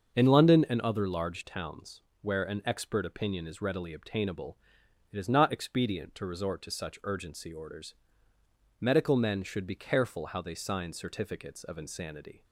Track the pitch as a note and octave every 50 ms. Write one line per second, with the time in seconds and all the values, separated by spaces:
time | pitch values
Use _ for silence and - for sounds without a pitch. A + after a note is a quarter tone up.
0 | _ _ _ B2 B2 C3 C3+ D3 D#3 E3 E3 D#3+ D3+ - A#2+ A#2 G#2+ A#2 G#2+ G#2+
1 | G2+ F#2+ F2+ E2+ E2+ F2 E2+ - - - - G2 E2+ D2+ D2+ - - - - -
2 | _ _ _ _ - G#2 G2 G2 F#2 F2+ G#2 G#2 - A#2+ A2+ - - _ - G#2
3 | F#2 E2+ _ - A2 G2+ F#2+ F2 E2 D#2+ D#2 - G#2 G2 F#2 F#2+ F2 E2 D#2 -
4 | - - - A2+ G#2 G2 E2+ D#2 - - - _ _ _ _ _ _ _ _ _
5 | _ _ - G2+ F#2 A2+ B2 C#3+ D3+ - - - - - - B2+ B2 G#2+ F#2+ E2
6 | D2 - - - G#2 F#2 F2 F2 G2+ G2 F2+ E2 - - - - - D#2+ - -
7 | - G2+ G2+ F2+ F2+ E2 D2 - - E2+ E2 D#2+ D#2+ D2+ - E2 D#2 - - _
8 | _ _ _ _ _ _ _ _ _ _ _ _ _ _ _ _ G#2+ B2 C#3 D#3
9 | D3+ - C#3 B2 A2+ G#2+ G2+ G2 F#2 - - G#2+ F#2+ F2+ F#2+ _ - - - C3
10 | B2 - - E2+ D#2 - - F#2 E2 E2+ E2 - - - G2+ F#2 F2 E2 D#2+ -
11 | - F2+ - - G#2+ - F2+ E2 - D2 - - - - F2 E2 D2+ C#2+ - -
12 | F2 D#2 D2+ D2+ C#2 - - - _ _